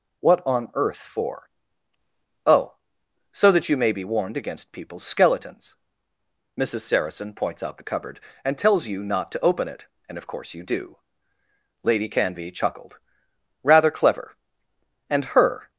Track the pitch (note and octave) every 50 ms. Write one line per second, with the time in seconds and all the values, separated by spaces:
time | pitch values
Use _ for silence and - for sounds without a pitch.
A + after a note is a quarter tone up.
0 | _ _ _ _ - D#3+ F3+ - - C3 C3 A#2+ A#2 - _ C#3 C#3 G2+ - -
1 | - - - A2+ F2+ D2 - - _ _ _ _ _ _ _ _ _ _ _ _
2 | _ _ _ _ _ _ _ _ _ - D#3 A2 D2 - _ _ _ _ _ _
3 | _ _ _ _ _ _ _ - - G3+ F3+ E3+ - - D3+ C3 B2 A2+ G#2 G2
4 | F#2 G2 A2+ A2 F#2+ F#2 A#2 C#3 G#2 F#2+ E2 - - _ - F#2+ D#2+ _ F2 F#2
5 | - - - - F#3+ D#3+ A2+ F2+ - F2 - _ - - _ _ _ _ _ _
6 | _ _ _ _ _ _ _ _ _ _ _ - C3+ - - A2 - - A#2+ F#2+
7 | D#2 D#2 - - G#2 G#2+ G#2 - G#2+ F2 E2+ - - C3 - - - - A2 E2+
8 | D2 C2+ C#2+ - - - - _ _ C3+ C#3 - - G#3+ G#3 F3 C3 A2+ G2 F#2+
9 | G#2 G2+ G2+ F#2+ F2 - - - - F3 F3+ - F#2 D#2+ C2+ - - _ _ _
10 | _ - F2+ E2+ - - - D2 - - - E2+ F2 - B2 F#2 - - - _
11 | _ _ _ _ _ _ _ _ _ _ _ _ _ _ _ _ - A2+ A#2 G#2
12 | G#2+ G#2+ - B2+ G#2 F#2 F#2 F2 E2+ F2 - - A2+ F#2 - - - - - _
13 | _ _ _ _ _ _ _ _ _ _ _ _ _ C3+ D#3 D#3+ D#3 D#3 D#3 -
14 | - B2 G2 - - - - _ _ _ _ _ _ _ _ _ _ _ _ _
15 | _ _ D3 C#3+ C#3+ - - C4 F#3 F#2 - - - _ _